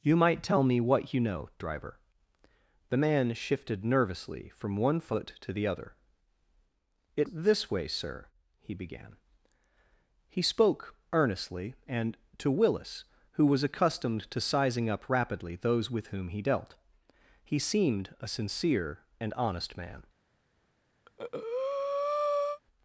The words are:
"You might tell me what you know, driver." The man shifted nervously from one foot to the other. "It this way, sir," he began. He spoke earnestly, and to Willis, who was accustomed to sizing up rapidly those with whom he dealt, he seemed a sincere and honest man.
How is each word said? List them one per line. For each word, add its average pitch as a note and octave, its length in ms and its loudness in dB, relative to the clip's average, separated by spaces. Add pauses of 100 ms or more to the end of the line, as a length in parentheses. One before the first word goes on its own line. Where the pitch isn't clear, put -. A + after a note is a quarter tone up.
"You D3 140 6
might E3 260 4
tell C#3+ 220 4
me B2 180 4
what B2 320 2
you C3+ 60 2
know, G2+ 300 -2 (100)
driver." D#2 400 -8 (880)
The B2 80 2
man C#3 380 2
shifted A2 500 -4
nervously A2 640 0
from G2+ 260 -4
one C3+ 240 2
foot - 420 -4
to - 120 -8
the G#2 140 0
other. - 280 -4 (1200)
"It D3 120 2
this F#3+ 460 0
way, F2 160 0
sir," - 400 -8 (320)
he - 160 -8
began. F#2 420 -12 (1080)
He - 160 -4
spoke - 540 2 (160)
earnestly, G#2+ 600 0 (140)
and A2+ 280 -2 (220)
to C#3+ 140 0
Willis, E3+ 540 0 (260)
who D3+ 140 4
was C#3 180 4
accustomed C3+ 680 0
to B2 80 -2
sizing B2 500 0
up - 180 -4
rapidly G#2 480 -2
those A#2 340 0
with A2+ 180 -4
whom F#2+ 200 -6
he G#2 140 -6
dealt, A#2+ 340 -2 (680)
he - 160 -4
seemed C3+ 640 0
a - 80 -8
sincere G#2 800 -2 (120)
and G#2+ 140 -4
honest G#2 460 -4
man. E2+ 260 -12 (2750)